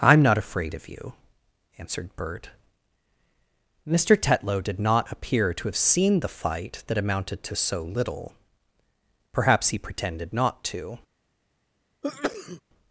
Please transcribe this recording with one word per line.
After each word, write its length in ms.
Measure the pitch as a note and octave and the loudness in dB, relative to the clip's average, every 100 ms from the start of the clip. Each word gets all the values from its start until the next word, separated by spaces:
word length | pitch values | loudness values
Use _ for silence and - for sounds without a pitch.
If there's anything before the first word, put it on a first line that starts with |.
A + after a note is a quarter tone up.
"I'm 220 | A#2+ D3+ | 8 8
not 160 | C3+ G#2+ | 8 4
afraid 340 | - G2 E2 | 0 -4 -4
of 160 | - - | -8 -12
you," 240 | - - - _ _ _ _ _ - | -14 -14 -16 _ _ _ _ _ -18
answered 380 | - - F#2 | -10 -8 -8
Bert. 340 | - E2 F2 - - _ _ _ _ _ _ _ _ _ _ _ _ | -8 -8 -8 -14 -20 _ _ _ _ _ _ _ _ _ _ _ _
Mister 300 | D3 E3+ - | -2 0 6
Tetlow 460 | G#3 C3+ C3 G2+ G2+ | 4 6 2 2 -2
did 180 | F#2 F#2+ | -2 -2
not 320 | G#2+ A2+ - | 2 2 0
appear 420 | - - B2 G2 | -10 -2 0 0
to 140 | E2 G#2+ | -2 -4
have 80 | |
seen 460 | - - - G3 G3 | -2 0 2 4 2
the 60 | - | 0
fight 560 | - - E2 F#2+ - - | -4 -4 -4 -8 -14 -4
that 100 | G#2+ | -2
amounted 460 | G2+ G2 F#2+ - | 0 -2 -4 -8
to 120 | - | -6
so 280 | - - F#2 | -4 -4 -4
little. 520 | E2 A2 A#2+ D#2 F2 - _ _ _ _ _ _ _ _ _ | -4 -4 -4 -4 -10 -16 _ _ _ _ _ _ _ _ _
Perhaps 380 | - B2+ A2+ - | 0 4 4 2
he 80 | G#2 | -4
pretended 560 | - - F#2 D#2+ E2 | -8 -6 -6 -4 -6
not 300 | A2 B2+ - | 0 -2 -2
to. 340 | - F2+ D#2+ A#2+ _ _ _ _ _ _ _ _ _ _ C#4+ - D4 G#4+ - F3+ _ _ _ | -8 -8 -10 -14 _ _ _ _ _ _ _ _ _ _ -8 -4 -6 -6 -14 -18 _ _ _